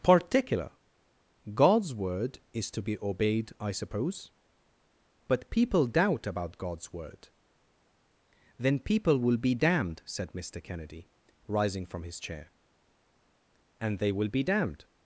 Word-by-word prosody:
"Particular! 180 +9 +5 0.8
God's 190 - +6
word 100 +4 -3
is 115 -3 -3
to 110 - -5
be 105 +1 -3
obeyed, 105 +3 0
I 105 -1 -3
suppose?" 95 - -4 1.0
"But 125 -1 0
people 230 - +4
doubt 165 - +3
about 90 -4 -5
God's 85 -3 -7
word." - - -13 1.3
"Then 135 +3 +2
people 175 - +3
will 120 -1 +3
be 125 +2 +2
damned," 130 - +2
said - - -6
Mister - - -8
Kennedy, 85 -4 -12 0.4
rising 105 -3 0
from 90 -1 -9
his 85 +1 -9
chair. 75 -3 -10 1.3
"And 105 -3 -2
they 105 -1 +2
will 105 +2 -1
be 130 +6 +1
damned." 195 +8 0
110 Hz, 130 wpm, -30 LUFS, 95-155 Hz, 1.3 s, God's